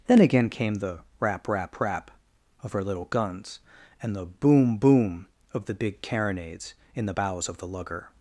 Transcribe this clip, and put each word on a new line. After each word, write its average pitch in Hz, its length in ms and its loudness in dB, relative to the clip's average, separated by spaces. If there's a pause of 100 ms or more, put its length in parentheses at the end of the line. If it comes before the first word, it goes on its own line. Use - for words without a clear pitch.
Then - 120 8
again 127 300 6
came 107 260 -4
the 92 260 -6 (180)
rap, 101 280 -2
rap, 98 320 -4
rap, 101 320 -4 (520)
of 104 100 -10
her 101 100 -4
little 92 220 -6
guns, 98 540 -6 (420)
and 107 140 -4
the 95 100 -8
boom, 127 520 4
boom 107 500 4 (260)
of 117 120 -6
the 117 80 -8
big 101 280 -6
carronades 92 720 -6 (200)
in 117 120 -6
the 98 80 -4
bows 95 400 -4
of 87 80 -12
the 90 100 -12
lugger. 90 420 -10 (120)